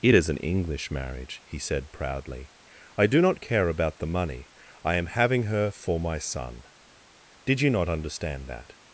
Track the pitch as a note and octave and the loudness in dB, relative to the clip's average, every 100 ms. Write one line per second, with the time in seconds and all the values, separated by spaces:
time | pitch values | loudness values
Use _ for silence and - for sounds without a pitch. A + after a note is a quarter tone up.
0 | B2+ G#2+ E2 D2 D2+ F#2+ E2 C#2+ - C#2+ | 8 6 4 -2 0 0 0 -4 -4 -6
1 | C2 C2 C2 - - C#2+ - D2 C2+ - | -6 -8 -12 -14 -10 -10 -4 -4 -4 -8
2 | C2+ C#2 C2+ C2 C2+ - - - - - | -6 -6 -8 -12 -12 -20 -20 -20 -10 2
3 | G#2 C3+ F#3 - - A2+ F2 E2 D#2+ - | 4 6 4 2 0 2 2 2 -2 -2
4 | D#2+ F2 E2+ B1 - - - - E2+ F2 | -2 0 -2 -6 -12 -20 -20 -6 0 0
5 | F2 A#2+ A#2+ B2+ G#2+ G#2+ G#2 - - E2 | 0 0 2 2 2 0 0 -2 -2 0
6 | E2+ D#2+ - D2 B1 A#1 - - - - | 0 -4 -4 -8 -8 -12 -18 -20 -20 -20
7 | - - - - - C3+ C#3+ A2 F2 E2 | -20 -20 -20 -8 -2 2 4 4 2 0
8 | D2+ - D#2+ C2+ C#2 A#1 - - - | -2 -6 -6 -6 -8 -12 -14 -20 -20